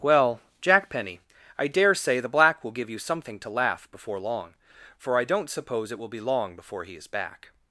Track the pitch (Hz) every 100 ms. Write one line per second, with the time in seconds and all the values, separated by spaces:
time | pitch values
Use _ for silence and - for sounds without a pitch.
0 | 143 151 123 113 _ _ 180 190 196 131
1 | 95 87 _ _ - - 143 180 202 185
2 | - 123 120 147 156 160 120 117 117 110
3 | - 165 - 104 117 113 123 90 - -
4 | - 98 101 117 85 _ _ - - _
5 | 135 123 123 196 151 - 147 117 107 110
6 | 113 113 113 131 98 87 - 98 87 82
7 | - 104 87 - - _ _